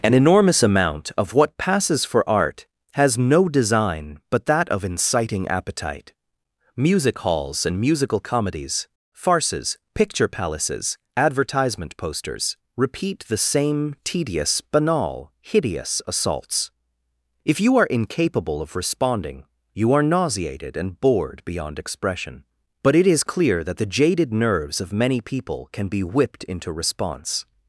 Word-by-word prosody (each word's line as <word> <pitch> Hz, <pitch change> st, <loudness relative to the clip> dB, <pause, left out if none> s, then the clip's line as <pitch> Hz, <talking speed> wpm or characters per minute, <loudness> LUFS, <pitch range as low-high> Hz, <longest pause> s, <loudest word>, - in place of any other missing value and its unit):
An 110 Hz, +4 st, +6 dB
enormous 175 Hz, +4 st, +7 dB
amount 90 Hz, -8 st, +2 dB
of 115 Hz, -, -2 dB
what 150 Hz, +2 st, +4 dB
passes 185 Hz, -6 st, +2 dB
for -, -, +1 dB
art -, -, 0 dB, 0.3 s
has 140 Hz, -4 st, +3 dB
no 150 Hz, +9 st, +5 dB
design 105 Hz, -, 0 dB
but 120 Hz, -1 st, 0 dB
that 155 Hz, +3 st, +3 dB
of 100 Hz, 0 st, -2 dB
inciting 100 Hz, +2 st, 0 dB
appetite. 90 Hz, -1 st, -6 dB, 0.6 s
Music 175 Hz, +9 st, +2 dB
halls 70 Hz, 0 st, -1 dB
and 90 Hz, +2 st, -2 dB
musical 140 Hz, +4 st, +1 dB
comedies, 90 Hz, -, -3 dB, 0.3 s
farces, -, -, +1 dB, 0.2 s
picture -, -, +1 dB
palaces, 75 Hz, -1 st, -3 dB, 0.2 s
advertisement 135 Hz, -, 0 dB
posters, -, -, -4 dB, 0.2 s
repeat 190 Hz, +10 st, -3 dB
the 110 Hz, -2 st, -2 dB
same 145 Hz, +6 st, +1 dB
tedious, 170 Hz, -3 st, 0 dB
banal, 150 Hz, 0 st, -1 dB
hideous -, -, -1 dB
assaults. -, -, -1 dB, 0.7 s
If 155 Hz, +4 st, +1 dB
you 250 Hz, +4 st, +5 dB
are 205 Hz, -, +4 dB
incapable 115 Hz, -, -2 dB
of 80 Hz, -, -10 dB
responding, 110 Hz, +4 st, -2 dB, 0.3 s
you 115 Hz, +6 st, +2 dB
are 145 Hz, -, +5 dB
nauseated 150 Hz, -, -1 dB
and 95 Hz, -2 st, -6 dB
bored 130 Hz, +2 st, +1 dB
beyond 80 Hz, -4 st, -8 dB
expression; -, -, -6 dB, 0.4 s
but 135 Hz, +2 st, +5 dB
it 175 Hz, +3 st, +7 dB
is 170 Hz, -8 st, +5 dB
clear 130 Hz, -, +1 dB
that 90 Hz, 0 st, -7 dB
the 110 Hz, -3 st, -4 dB
jaded 155 Hz, -, +3 dB
nerves 100 Hz, -9 st, 0 dB
of 100 Hz, +1 st, -8 dB
many 125 Hz, +3 st, +1 dB
people 130 Hz, +3 st, -8 dB
can 100 Hz, -2 st, -5 dB
be 100 Hz, -2 st, -2 dB
whipped 85 Hz, -, -1 dB
into 90 Hz, -3 st, -8 dB
response. -, -, -3 dB
125 Hz, 135 wpm, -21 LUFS, 95-150 Hz, 0.7 s, enormous